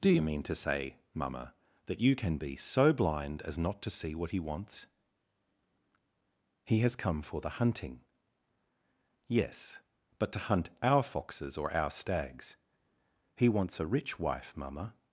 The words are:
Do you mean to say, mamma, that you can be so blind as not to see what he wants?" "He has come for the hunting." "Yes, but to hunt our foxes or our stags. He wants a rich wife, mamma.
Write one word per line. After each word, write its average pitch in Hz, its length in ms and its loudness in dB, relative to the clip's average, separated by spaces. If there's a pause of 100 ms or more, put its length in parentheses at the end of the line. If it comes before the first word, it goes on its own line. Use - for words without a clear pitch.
Do 196 80 8
you 82 140 8
mean 76 200 0
to - 120 -2
say, 71 420 -2 (160)
mamma, 65 400 -6 (320)
that - 140 -4
you 131 160 6
can 85 220 0
be 69 180 -6
so 139 360 4
blind 76 520 0
as 78 120 -8
not 85 280 -2
to 107 80 -4
see 78 240 -6
what 82 160 -4
he 98 100 -2
wants?" 78 480 -8 (1800)
"He 110 140 4
has 120 160 2
come 80 260 -2
for 76 200 -6
the 85 200 -6
hunting." 95 440 0 (1200)
"Yes, - 540 -2 (360)
but - 140 0
to - 80 -6
hunt 95 300 2 (120)
our 135 220 4
foxes - 540 -8
or 76 160 -2
our 78 180 2
stags. 69 640 -4 (800)
He 123 140 4
wants 101 300 0
a 82 80 0
rich 117 320 -4
wife, 71 360 -4
mamma. 71 400 -8 (180)